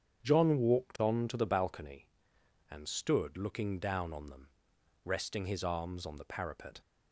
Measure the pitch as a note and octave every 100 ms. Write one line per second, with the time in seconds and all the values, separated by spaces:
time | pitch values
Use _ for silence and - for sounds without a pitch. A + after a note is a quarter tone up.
0 | _ _ A#2+ D3+ E3 D3 A#2 B2 - -
1 | A2 A#2 A#2 A#2 G2+ F#2+ F#2 - D2 C#2
2 | _ _ _ _ _ _ _ D2+ D2+ -
3 | - C#3+ D2 D2 G2+ - G#2 F#2+ G2 F#2
4 | E2+ D2+ D2 C2+ C2+ _ _ _ _ _
5 | - F#2 - G#2+ F#2+ F#2+ F2+ E2+ E2+ F2+
6 | E2+ D2 - - E2+ C#2+ C#2 - _ _
7 | _